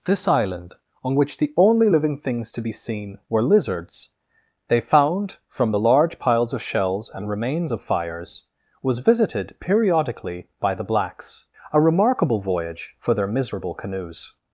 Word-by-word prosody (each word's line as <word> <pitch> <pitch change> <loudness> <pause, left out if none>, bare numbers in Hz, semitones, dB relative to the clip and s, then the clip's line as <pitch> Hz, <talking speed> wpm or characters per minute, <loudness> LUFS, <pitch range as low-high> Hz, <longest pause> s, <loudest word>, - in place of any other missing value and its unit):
This 195 0 +2
island, 90 -2 0 0.3
on 130 +1 -1
which 145 0 +2
the 300 0 -1
only 225 +3 +6
living 155 -5 +2
things 120 -6 -3
to 120 - -4
be 115 -1 -4
seen 105 -3 -2
were 110 0 +2
lizards, 95 - +2 0.6
they 120 0 +3
found, 170 +7 +2
from 120 -4 -1
the 105 - +1
large 135 +9 +4
piles 120 0 +2
of 125 - -3
shells 95 +3 -1
and 95 +2 -8
remains 125 +9 -2
of 115 - -3
fires, 85 0 -3 0.4
was 130 -2 +1
visited 230 - +2
periodically 160 - 0
by - - +1
the - - -7
blacks; - - -2 0.3
a 150 - +5
remarkable 165 - +3
voyage 85 -3 -5
for 120 - +1
their 100 -2 -1
miserable 105 -6 -3
canoes. 95 -3 -6
120 Hz, 155 wpm, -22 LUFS, 100-160 Hz, 0.6 s, only